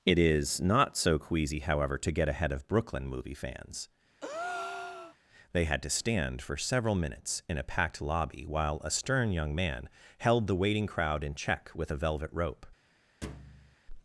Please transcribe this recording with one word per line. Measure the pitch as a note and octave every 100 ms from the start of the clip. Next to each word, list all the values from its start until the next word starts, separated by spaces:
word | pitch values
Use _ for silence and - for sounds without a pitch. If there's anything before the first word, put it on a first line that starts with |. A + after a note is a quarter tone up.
It | - E2+
is | E2 D2+ C#2+ -
not | F2 A#2 - -
so | F2 D2+
queasy, | - E2 D2 D2+
however, | D#2+ D2 C#2+ C#2
to | -
get | D#2+ D2
ahead | C#2 D2+
of | C#2 -
Brooklyn | G#2 - C2+ C2+
movie | C2 B1
fans. | - B1+ B1+ - - - _ _ _ - D#5 F5 F5 E5+ F#5 - - E4+ _ _ - -
They | F2 D#2+
had | C#2
to | C#2+
stand | - A#2 A2 C2 B1+
for | - D2+
several | - B2+ A2+ G2
minutes | D#2 - - - -
in | D#2
a |
packed | - - F2 -
lobby | D2 E2 D#2 -
while | D#2 D#2 D2+ D2+
a | D#2
stern | - - C3 A#2
young | E2+ D2+
man | D2+ F2+ B1 - - - _
held | A#2+ A#2+
the | G#2
waiting | F#2 G2+ G#2+
crowd | G2+ - D#2 D2+
in | D2
check | D2 - F2 -
with | - D#2+
a | D2
velvet | D#2+ D#2 D#2
rope. | E2 E2+ - - - _ _ _ _ - - - - - _ - -